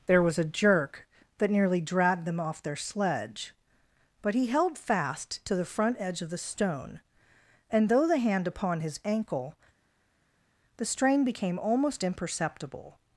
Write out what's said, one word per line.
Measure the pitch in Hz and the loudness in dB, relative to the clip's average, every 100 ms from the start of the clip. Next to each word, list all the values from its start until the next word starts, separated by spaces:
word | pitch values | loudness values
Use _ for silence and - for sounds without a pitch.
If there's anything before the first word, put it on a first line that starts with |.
| - | 4
There | 180 | 4
was | 170 160 | 6 2
a | |
jerk | 156 - 208 185 139 - - _ _ _ | -2 2 4 4 2 -10 -20 _ _ _
that | 208 | 0
nearly | 202 190 180 | 2 2 2
dragged | 156 185 180 185 | 0 2 2 2
them | 170 170 | -4 -4
off | 156 - | -4 -6
their | 151 | -8
sledge, | 143 - 208 196 135 107 107 - _ _ _ _ _ _ _ | -8 -8 -2 -2 -2 -6 -12 -14 _ _ _ _ _ _ _
but | 208 | -2
he | 226 247 | 0 0
held | 285 359 294 | 2 0 -2
fast | - 202 143 139 - - - | -2 0 0 -6 -10 -12 -4
to | |
the | 185 | -4
front | 170 - 220 247 | -2 0 0 0
edge | 185 175 | -6 -6
of | 165 | -8
the | 170 | -8
stone, | - - 196 139 - - _ _ _ _ _ _ _ | -10 -2 -2 -2 -10 -16 _ _ _ _ _ _ _
and | 220 214 | 2 6
though | 247 330 | 4 6
the | 311 | 4
hand | 233 190 175 | 2 0 -2
upon | - 185 170 | -2 -2 -2
his | 160 143 | -4 -6
ankle, | 208 220 214 143 131 - _ _ _ _ _ _ _ _ _ _ _ - | -2 -2 -2 -6 -6 -14 _ _ _ _ _ _ _ _ _ _ _ -8
the | 233 | -6
strain | - 262 277 | 2 4 4
became | 254 - 185 180 | 2 0 -2 -2
almost | 208 240 294 - | 0 2 0 0
imperceptible. | 180 175 170 - 156 - 147 - 143 _ _ | -4 -2 -6 -2 -4 -4 -12 -12 -16 _ _